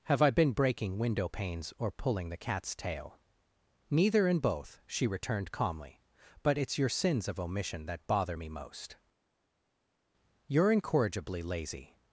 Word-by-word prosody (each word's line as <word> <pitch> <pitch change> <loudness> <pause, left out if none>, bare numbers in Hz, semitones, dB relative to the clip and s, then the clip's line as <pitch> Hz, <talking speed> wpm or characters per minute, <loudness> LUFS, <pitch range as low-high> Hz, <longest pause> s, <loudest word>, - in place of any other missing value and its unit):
Have 145 -2 +2
I 150 - +9
been 160 -3 +5
breaking 120 -7 +1
window 110 -6 0
panes 85 -6 -6
or - - -2
pulling 90 -3 -2
the 85 - -8
cat's - - -4
tail?" - - -7 0.7
"Neither 200 +6 +5
and 175 -3 +3
both," 95 - -2
she - - +1
returned 100 -2 -3
calmly. 75 -4 -4 0.4
"But 145 -1 +4
it's 140 -3 -1
your 135 -3 +3
sins 135 - +1
of - - -4
omission 90 -2 -4
that 85 -1 -8
bother 95 -5 +1
me 80 -1 -9
most. 75 -4 -11 1.5
You're 165 +9 +5
incorrigibly 120 - +1
lazy!" 85 -3 -7
100 Hz, 150 wpm, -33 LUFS, 85-145 Hz, 1.5 s, I